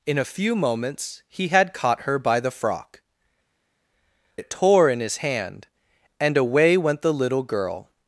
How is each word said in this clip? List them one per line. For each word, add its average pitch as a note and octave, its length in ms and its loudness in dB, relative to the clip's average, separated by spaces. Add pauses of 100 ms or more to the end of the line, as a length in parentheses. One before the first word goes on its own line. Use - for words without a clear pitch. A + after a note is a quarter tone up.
In C#3+ 100 -2
a C3 80 0
few A3 300 -4
moments B2+ 720 -4
he F#3 200 -6
had F#3 260 2
caught A#2+ 260 0
her C#3 160 -2
by A#2+ 220 0
the B2 120 -4
frock. - 500 -6 (1300)
It - 160 -16
tore F#3 380 4
in A#2+ 100 -2
his A2+ 180 -6
hand, G#2 500 -6 (520)
and D3 180 0
away D3 400 4
went D3+ 240 0
the D#3+ 120 0
little C3 300 -2
girl. G2 460 -6 (200)